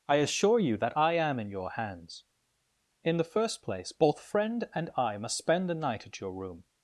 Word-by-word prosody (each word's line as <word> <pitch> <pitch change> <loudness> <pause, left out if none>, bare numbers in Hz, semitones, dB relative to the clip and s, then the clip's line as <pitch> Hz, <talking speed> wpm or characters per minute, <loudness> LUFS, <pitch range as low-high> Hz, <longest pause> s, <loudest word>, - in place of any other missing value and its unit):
"I 145 - +5
assure 200 +11 +5
you 120 - +2
that 115 +7 -1
I 155 +2 +4
am 155 -6 +2
in 105 -2 -6
your 95 -2 -7
hands." 95 -7 -8 0.8
"In 165 0 +2
the 165 - +2
first 220 +5 -1
place, 90 -1 -7
both 150 -1 +3
friend 225 +2 -1
and 160 +1 -3
I 105 - +1
must 115 +1 -3
spend 175 +2 +2
the 170 - -1
night 145 -10 -3
at - - -13
your 95 -1 -7
room." 95 -2 -11
150 Hz, 210 wpm, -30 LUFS, 105-170 Hz, 0.8 s, I